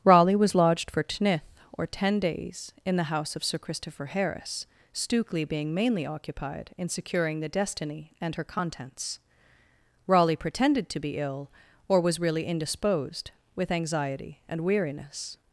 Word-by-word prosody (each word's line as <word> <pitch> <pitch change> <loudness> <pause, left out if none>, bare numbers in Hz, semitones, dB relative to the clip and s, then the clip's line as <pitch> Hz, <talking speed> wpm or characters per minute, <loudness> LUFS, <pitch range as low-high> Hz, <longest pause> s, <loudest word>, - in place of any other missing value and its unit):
Raleigh 185 +2 +10
was 205 -3 +5
lodged 170 -1 +5
for 155 - 0
tnith 195 -2 +2 0.3
or - - -3
ten 200 +4 +1
days 180 -1 -4
in 185 -1 +2
the 170 -3 0
house 155 0 -2
of 160 - -8
Sir 165 - +1
Christopher 155 -3 -7
Harris, 195 +5 -2 0.3
Stukely 195 -10 0
being 155 0 -3
mainly 205 - +2
occupied 150 -2 -8
in 175 -1 -5
securing 165 -3 -1
the 155 0 -4
'Destiny' 155 -5 -3
and 165 -2 -4
her 165 - -5
contents. 145 -8 -5 0.9
Raleigh 170 -4 +6
pretended 245 - +2
to 155 - -4
be 150 0 -4
ill, 140 -1 -5 0.4
or 190 -2 +6
was 170 -1 +2
really 160 -2 +1
indisposed 170 -1 -1 0.2
with 185 0 -2
anxiety 150 -5 -2
and 165 -1 -5
weariness. 155 -7 -2
165 Hz, 150 wpm, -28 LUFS, 155-185 Hz, 0.9 s, Raleigh